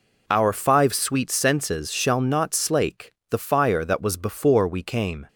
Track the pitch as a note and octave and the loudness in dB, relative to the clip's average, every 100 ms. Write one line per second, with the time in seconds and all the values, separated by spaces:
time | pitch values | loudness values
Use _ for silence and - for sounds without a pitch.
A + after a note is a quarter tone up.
0 | _ _ _ G#2+ G#2+ G2+ - C#3 C#3+ - | _ _ _ 2 2 0 2 4 4 0
1 | - C3+ B2 - C3+ D3 - D#2+ D2+ - | -2 -4 -4 0 0 0 -2 -6 -6 -4
2 | - B2+ B2+ D3 D#3+ - - D#3 F#2 _ | -2 0 0 0 -2 -4 0 0 0 _
3 | - _ _ A2+ - C#3+ C#3 E2+ D#2+ F#2 | -20 _ _ -6 -2 0 2 2 0 -2
4 | G#2 F2+ G#2 - D3 B2 F#2 F#2 - A#2 | 0 -4 -6 0 4 4 2 -2 -4 -4
5 | G2+ D#2 C#2+ | -4 -6 -12